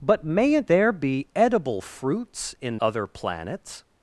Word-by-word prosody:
"But 160 +4 +2
mayn't 245 - +3
there 200 +8 +5
be 140 -5 -3
edible 215 - +2
fruits 140 - -5
in 120 -4 -5
other 110 -2 0
planets?" 85 -3 -9
155 Hz, 135 wpm, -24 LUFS, -, -, there